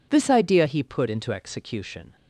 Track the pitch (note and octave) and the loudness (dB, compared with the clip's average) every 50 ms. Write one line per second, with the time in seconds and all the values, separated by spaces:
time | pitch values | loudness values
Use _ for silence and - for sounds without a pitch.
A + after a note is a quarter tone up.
0 | _ _ - D4+ - - C4+ A#3 G3+ E3+ G3 F3 D#3 C#3+ D#3 D3+ B2+ _ - - | _ _ 2 2 4 4 4 2 4 4 4 4 4 4 0 -4 -4 _ -4 -4
1 | C3 A2+ G#2+ A2 - A#2+ G#2 F#2+ _ - - B2+ _ - - G#2 F#2+ - - F2 | -2 -2 -2 -6 -6 -6 -8 -8 _ -12 -14 -14 _ -10 -10 -10 -10 -10 -14 -16
2 | D#2+ - _ _ _ | -18 -20 _ _ _